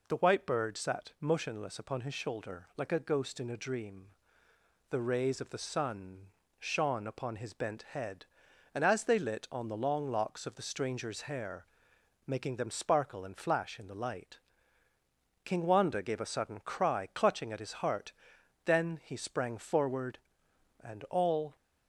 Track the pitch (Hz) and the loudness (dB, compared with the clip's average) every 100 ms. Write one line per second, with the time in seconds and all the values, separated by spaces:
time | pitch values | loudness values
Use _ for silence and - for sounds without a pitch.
0 | _ 151 180 190 - 120 110 107 - 123 | _ 4 6 6 4 0 0 -2 -2 -2
1 | - _ 147 160 - 107 104 - - 131 | -6 _ 0 0 0 -6 -8 -10 -6 -4
2 | 131 - - 113 98 90 92 - 139 165 | -4 -4 -4 -6 -8 -12 -10 -8 -2 -2
3 | 135 147 127 - 120 120 - 127 104 95 | 2 0 0 -6 -6 -6 -4 -4 -6 -12
4 | 98 _ _ _ _ _ _ _ _ 131 | -18 _ _ _ _ _ _ _ _ -2
5 | 120 123 131 131 - 117 - 165 139 101 | 2 2 2 0 -4 -6 -2 0 0 -2
6 | 92 92 98 _ _ _ - - 147 120 | -10 -14 -18 _ _ _ -2 2 2 2
7 | 107 - 123 107 113 - 113 110 - 147 | -2 -4 -6 -4 -8 -4 -4 -4 -8 -6
8 | 113 95 - _ - - _ 139 165 214 | -6 -8 -16 _ -20 -20 _ 2 4 4
9 | - 226 131 107 - 127 113 110 131 147 | 4 4 4 -2 -4 -6 -4 0 0 0
10 | 143 113 107 - - - - - 131 123 | 2 2 0 -2 -10 -8 -8 -2 0 0
11 | 117 101 - 139 101 92 - _ _ _ | -4 -6 -6 -6 -6 -8 -14 _ _ _
12 | _ _ - 131 143 123 113 - - 156 | _ _ -4 -2 -2 -2 -4 -4 4 4
13 | 135 98 95 98 - 143 - - 98 101 | 4 -6 -10 -8 0 0 0 -12 -12 -6
14 | 123 95 - - _ _ _ _ _ _ | -6 -6 -12 -20 _ _ _ _ _ _
15 | _ _ _ _ - 185 170 185 185 104 | _ _ _ _ -2 -2 4 6 6 0
16 | 95 107 110 - 110 104 - - 175 113 | -2 -2 -2 -2 -4 -6 -8 0 2 2
17 | 95 - 214 - 127 110 107 - 170 104 | -2 4 4 4 -6 -6 -8 -2 0 0
18 | - _ - - _ _ - 165 170 160 | -4 _ -20 -20 _ _ 6 6 6 -4
19 | - 123 - - 123 113 - 160 139 131 | -8 -8 -4 -2 -2 -4 2 4 4 0
20 | 127 - _ _ _ _ _ _ 123 107 | -4 -8 _ _ _ _ _ _ -14 -12
21 | - 180 175 156 151 - _ _ | 0 4 6 4 0 -10 _ _